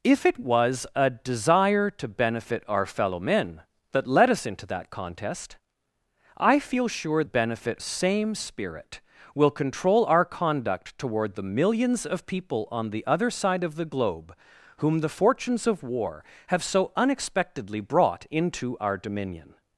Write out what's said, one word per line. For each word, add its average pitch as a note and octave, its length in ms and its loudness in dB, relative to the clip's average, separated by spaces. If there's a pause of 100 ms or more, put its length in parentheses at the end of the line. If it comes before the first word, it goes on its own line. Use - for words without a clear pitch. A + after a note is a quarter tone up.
If C4 220 4
it F4+ 140 4
was B2 560 2
a C3+ 160 4
desire F3+ 800 2
to - 160 -8
benefit A2+ 600 -2
our G2 200 0
fellow F#2+ 320 -2
men G2+ 420 -2 (300)
that - 160 0
led F#3 240 6
us G3 160 -2
into G#2 180 -8
that F#2 240 -6
contest, G2 680 -8 (800)
I B3 200 6
feel B3 300 -2
sure D#3 360 0
benefit A#2 560 -2
same G#3 560 -2
spirit - 640 -10 (340)
will C#3+ 180 6
control F#3 520 2
our E3+ 220 4
conduct C3 720 -2
toward G#2+ 380 -4
the G2 140 -6
millions A3 560 0
of F#3+ 200 -6
people C#3 460 -6
on A2 180 -4
the A2 180 -6
other F3 220 2
side F#3 340 -2
of D#3 120 -6
the E3 100 -6
globe F#2+ 500 -4 (440)
whom D#3 200 2
the D#3 80 -2
fortunes A#3+ 580 0
of A3 160 0
war G#2 440 -6 (220)
have F3+ 160 0
so - 340 0
unexpectedly F3+ 840 -2
brought A#2+ 500 2
into D3+ 500 -2
our G2+ 180 0
dominion. F#2 580 -8 (220)